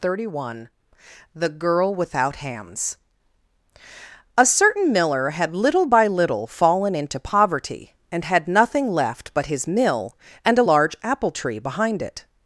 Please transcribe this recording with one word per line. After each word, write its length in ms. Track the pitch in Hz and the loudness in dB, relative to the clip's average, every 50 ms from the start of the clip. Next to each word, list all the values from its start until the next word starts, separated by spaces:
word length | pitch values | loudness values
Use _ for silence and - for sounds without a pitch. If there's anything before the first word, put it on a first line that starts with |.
Thirty 460 | - 180 185 196 233 220 160 143 135 | -2 -4 -4 -4 -6 -8 -8 -8 -8
one 220 | 120 117 117 113 - _ _ _ _ _ _ _ - - - - _ _ | -8 -10 -12 -16 -20 _ _ _ _ _ _ _ -20 -20 -20 -20 _ _
The 140 | 156 170 165 | -6 -6 -6
Girl 440 | 151 156 165 170 170 175 185 196 202 | -4 -4 -2 0 2 2 0 0 0
Without 440 | 180 175 - - 139 127 139 143 | -4 -4 -2 0 0 0 0 -2
Hands 600 | - 143 139 120 110 104 - 92 - - - - _ _ _ _ _ _ _ _ _ _ _ _ _ _ _ _ - - - - - - - - - _ _ _ | -6 -10 -10 -10 -10 -12 -14 -10 -8 -8 -8 -8 _ _ _ _ _ _ _ _ _ _ _ _ _ _ _ _ -20 -20 -20 -20 -20 -20 -20 -20 -20 _ _ _
A 80 | - 254 | 4 4
certain 480 | 254 - - 392 427 - 403 392 320 226 | 4 4 4 4 2 4 2 0 2 2
miller 380 | 180 170 156 139 131 131 143 | 2 2 2 0 0 -2 -2
had 220 | 151 170 175 156 165 | -2 -2 -4 -2 -2
little 320 | 185 220 285 311 370 370 | 0 0 2 2 2 2
by 220 | 277 247 226 220 | 4 4 4 4
little 400 | 208 196 180 175 151 127 104 110 | 4 2 0 0 0 0 -4 -4
fallen 480 | - - - 180 165 170 190 202 202 185 | -10 -2 2 4 4 4 2 0 -2 -2
into 240 | 151 147 143 - 131 | -2 -4 -6 -8 -10
poverty, 760 | _ - - 202 208 190 165 135 - - 120 - - _ _ _ _ _ | _ -2 2 2 2 2 2 -6 -6 -8 -12 -12 -14 _ _ _ _ _
and 140 | 175 170 165 | -8 -8 -4
had 240 | 151 185 175 151 | 0 -2 0 0
nothing 440 | 175 180 208 233 - - 285 277 240 | 2 2 2 2 2 0 -2 -2 0
left 420 | 180 160 131 113 117 - - - _ | 0 0 0 -2 -4 -8 -16 -6 _
but 140 | 147 135 | -4 -4
his 200 | 139 156 131 - | -2 -6 -6 -4
mill 500 | 160 180 226 254 208 135 113 95 110 _ _ _ - - - _ | -2 0 0 2 2 0 -2 -4 -8 _ _ _ -20 -20 -4 _
and 120 | - 240 | 2 2
a 60 | 247 | 4
large 360 | 247 185 156 147 151 160 - _ | 4 6 4 4 4 2 -2 _
apple 280 | - 226 269 - - 175 | -6 -6 -4 -2 -4 -6
tree 280 | - - - 131 110 107 | -4 -4 -8 -6 -8 -6
behind 440 | 110 135 127 190 220 226 220 175 | -8 -8 -4 -2 -2 -2 -2 -6
it. 240 | 117 - _ - - _ _ _ _ | -6 -10 _ -16 -20 _ _ _ _